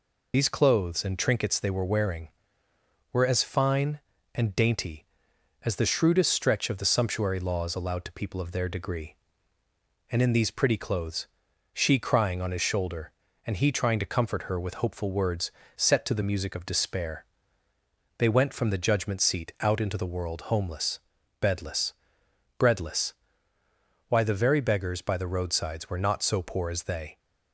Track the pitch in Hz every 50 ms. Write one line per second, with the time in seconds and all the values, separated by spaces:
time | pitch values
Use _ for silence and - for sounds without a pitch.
0 | _ _ _ _ _ _ - 135 139 - - - 147 139 123 104 92 87 85 -
1 | - 98 92 - - - 123 113 - 101 - - - 98 95 95 92 92 104 107
2 | 107 101 85 82 82 - _ _ _ _ _ _ _ _ _ _ _ _ _ _
3 | _ _ - 123 127 123 131 - - - - 139 135 135 135 139 139 147 151 147
4 | _ _ _ _ _ _ _ - 120 107 95 - 113 117 113 - - 87 78 78
5 | _ _ _ _ _ _ _ _ _ _ _ _ - 117 - - 117 - - -
6 | 170 165 170 185 180 - - - - 135 113 - - - 104 92 98 - - -
7 | 120 107 - - 107 95 95 92 90 90 90 87 85 85 - 92 87 90 90 90
8 | - - - - 104 - - 90 87 87 90 92 90 90 85 90 - - 87 82
9 | 78 78 - _ _ _ _ _ _ _ _ _ _ _ _ _ _ _ _ _
10 | _ _ - 120 127 123 117 117 110 - - - - 127 113 101 - - 101 90
11 | 85 82 - - - _ _ _ _ _ _ _ _ _ _ - - - 139 120
12 | - - - 117 107 95 90 90 90 90 90 87 - - - 104 92 90 87 82
13 | 78 - _ _ _ _ _ _ _ - 104 87 135 147 135 - - 117 113 107
14 | 101 - - 127 117 - - 90 - - 92 90 87 90 - - - - - -
15 | 107 98 92 98 95 90 87 87 - - _ - - - _ - - - 143 123
16 | - - 117 104 104 101 101 98 95 98 - 90 87 - 87 - - - - 95
17 | 85 80 80 - - _ _ _ _ _ _ _ _ _ _ _ _ _ _ _
18 | _ _ _ - 120 113 107 123 139 - - - 123 110 101 92 90 - 107 98
19 | - - 98 95 - - - 90 82 - - _ - 107 107 - 110 101 98 95
20 | 98 87 87 90 87 82 82 82 - - 117 107 98 87 80 - - - - -
21 | _ _ _ _ _ _ _ _ - 101 92 - 76 76 - - - - _ _
22 | _ _ _ _ _ _ _ _ _ _ _ _ 127 120 113 92 85 76 - -
23 | - - - _ _ _ _ _ _ _ _ _ _ _ _ _ _ _ _ _
24 | _ _ 120 117 113 107 104 95 117 127 151 151 120 113 104 98 95 90 90 90
25 | - - 95 90 95 90 92 90 90 87 - - - 80 80 80 - - 95 90
26 | 98 101 104 - - - 110 98 90 - - 95 87 85 87 85 - - 90 80
27 | 78 76 - _ _ _ _ _ _ _